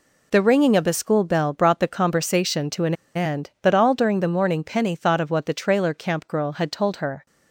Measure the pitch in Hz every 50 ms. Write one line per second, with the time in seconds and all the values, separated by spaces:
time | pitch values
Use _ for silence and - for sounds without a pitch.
0 | _ _ _ _ _ _ - 202 190 226 254 285 294 269 220 185 160 175 165 -
1 | - - 214 214 190 165 175 160 151 147 143 - 175 165 170 _ 180 170 - -
2 | 185 170 165 165 165 - - 180 185 - - 160 143 147 - - 170 160 165 -
3 | _ _ _ 170 180 160 147 143 147 - _ _ - 190 185 190 220 254 269 -
4 | 240 220 208 190 180 170 170 180 196 185 170 156 156 - - 226 233 196 170 -
5 | - 180 165 165 165 147 165 156 - - 151 - - - 196 202 190 165 151 -
6 | - 185 165 160 - _ - 156 147 147 147 - 170 156 - - 208 202 190 -
7 | 170 139 135 143 _ _ _ _ _ _